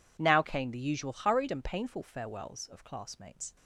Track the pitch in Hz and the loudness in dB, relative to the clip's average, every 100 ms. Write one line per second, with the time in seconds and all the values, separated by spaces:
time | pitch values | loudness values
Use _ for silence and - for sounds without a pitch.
0 | _ - 160 156 156 143 131 120 139 147 | _ 2 6 6 6 0 -2 -2 -2 0
1 | 135 - 208 247 277 147 - 180 240 175 | -4 0 2 4 2 -4 -2 -4 -4 -6
2 | - 135 110 104 - - - - - 120 | -8 -8 -6 -6 -8 -10 -14 -16 -12 -10
3 | 101 - 92 - - _ | -10 -14 -16 -12 -14 _